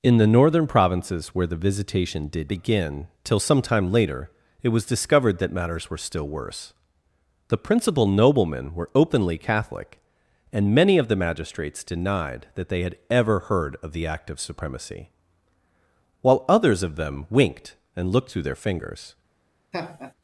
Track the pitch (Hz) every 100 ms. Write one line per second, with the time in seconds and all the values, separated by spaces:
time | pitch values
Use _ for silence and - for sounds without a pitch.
0 | 131 117 107 117 151 165 151 120 90 90
1 | - 87 - 92 87 82 95 98 98 101
2 | 87 80 76 82 73 95 - 107 80 71
3 | 87 _ - 104 - 147 - 113 92 113
4 | 92 65 78 _ _ _ 123 113 - 120
5 | - 147 120 90 92 90 85 85 - 80
6 | - 85 73 76 50 - - _ _ _
7 | _ _ _ _ _ 113 - 226 233 151
8 | 101 98 123 139 87 67 67 85 85 135
9 | 165 135 92 82 - 107 - 50 - -
10 | _ _ _ _ _ 110 101 120 190 185
11 | 113 98 85 80 80 - 76 - - 85
12 | 92 98 73 64 - - 90 90 90 87
13 | _ 123 113 101 - 95 73 67 80 82
14 | 80 78 - 73 - - 80 64 - 50
15 | - _ _ _ _ _ _ _ _ _
16 | _ _ 131 131 - 208 180 92 90 76
17 | 76 71 76 120 104 - - _ _ -
18 | 90 113 - 95 71 67 107 90 - -
19 | - _ _ _ _ _ _ 180 165 -
20 | 131 _